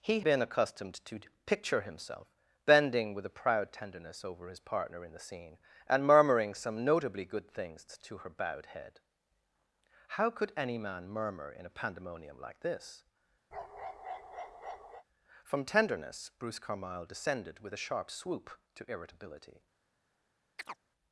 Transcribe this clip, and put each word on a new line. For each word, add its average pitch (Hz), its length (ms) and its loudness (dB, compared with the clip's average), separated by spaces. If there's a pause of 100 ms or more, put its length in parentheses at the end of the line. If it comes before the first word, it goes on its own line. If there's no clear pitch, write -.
He 220 200 2
been 139 200 6
accustomed 101 600 0
to 107 140 -8 (280)
picture 165 340 2
himself - 540 -12 (300)
bending 123 500 8
with 98 100 -6
a 95 100 -10
proud 110 360 2
tenderness 90 520 -12
over 87 240 -8
his 92 120 -12
partner 87 440 -4
in 82 80 -14
the 82 140 -14
scene 85 320 -14 (300)
and 135 180 4
murmuring 135 480 8
some 113 320 -2
notably 131 400 4
good 98 240 -6
things 85 340 -8 (160)
to - 180 -12
her 90 120 -12
bowed 82 380 -4
head. - 320 -14 (1080)
How 220 200 2
could - 260 -2
any 123 220 0
man 95 320 -6
murmur 101 420 -4
in 90 140 -14
a 85 100 -14
pandemonium 85 640 -8
like 65 200 -14
this. - 440 -6 (2500)
From 143 180 -2
tenderness 131 760 2
Bruce 117 200 -6
Carmyle 92 480 -6
descended 98 520 -4
with 104 160 -10
a - 100 -6
sharp 120 240 -4
swoop - 500 -8 (140)
to - 180 -14
irritability. 85 680 -12 (1500)